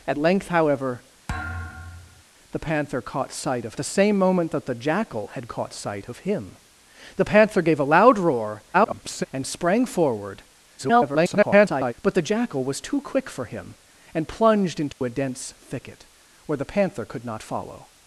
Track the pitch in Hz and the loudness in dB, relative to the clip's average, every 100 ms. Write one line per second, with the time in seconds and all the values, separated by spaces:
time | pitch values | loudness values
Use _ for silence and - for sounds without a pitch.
0 | - 139 160 196 - 175 156 135 131 120 | -4 0 2 2 2 2 2 2 -2 -6
1 | - _ - - - - - - - - | -12 _ -10 -8 -8 -10 -10 -14 -18 -20
2 | - - _ _ _ 151 147 151 143 131 | -20 -20 _ _ _ -8 -2 -2 -2 -6
3 | - 143 127 - 156 127 113 - 139 - | -6 -6 -6 -6 -4 -4 -4 -8 -4 2
4 | 208 202 185 185 165 147 - 117 135 175 | 4 4 4 2 0 -4 -4 -4 -2 -2
5 | 220 113 101 - 117 - 110 - - 101 | -2 -6 -8 -12 -10 -8 -8 -8 -8 -8
6 | 98 120 180 196 92 - _ _ _ - | -10 -10 -4 -4 -6 -18 _ _ _ -20
7 | - - - 208 214 196 165 151 139 160 | -12 -2 4 6 6 4 2 2 6 8
8 | 233 208 170 120 107 107 - 175 220 - | 8 8 2 0 -4 -8 -2 2 2 0
9 | - - - 135 131 - 170 214 254 - | -10 -8 -6 -6 -8 -2 0 2 0 2
10 | 151 107 101 95 - _ _ - - 240 | 0 0 -8 -14 -20 _ _ -8 2 4
11 | 135 143 175 185 202 202 208 143 127 - | 4 2 2 2 4 6 4 2 -2 -2
12 | 196 190 151 214 240 139 131 139 - 285 | 0 0 -2 -2 -2 -2 -4 -6 -4 -6
13 | - 269 262 - 120 113 98 110 _ _ | -2 -4 -4 -10 -10 -10 -12 -18 _ _
14 | - 170 156 - 226 214 185 - 147 - | -8 -6 -6 2 4 4 0 -2 -6 -4
15 | 127 120 135 123 - - - 131 - - | -4 -2 -4 -6 -12 -16 -12 -12 -12 -20
16 | - _ _ _ - 143 135 202 190 - | -20 _ _ _ -8 -6 -2 0 0 -2
17 | 104 135 120 110 - 120 92 - - _ | -10 -10 -8 -10 -6 -8 -8 -16 -20 _